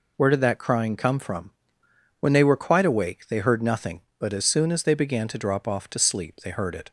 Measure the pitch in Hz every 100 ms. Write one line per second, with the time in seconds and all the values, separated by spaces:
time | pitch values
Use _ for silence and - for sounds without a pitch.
0 | _ - 135 143 127 110 - 117 113 104
1 | 127 135 - 90 92 _ _ _ _ _
2 | _ _ 143 143 143 135 - 170 196 110
3 | 90 - - 110 104 117 113 110 95 87
4 | _ _ 107 101 - 156 160 170 - 151
5 | 139 123 110 113 104 98 - 98 - -
6 | - 104 82 - 95 90 92 82 -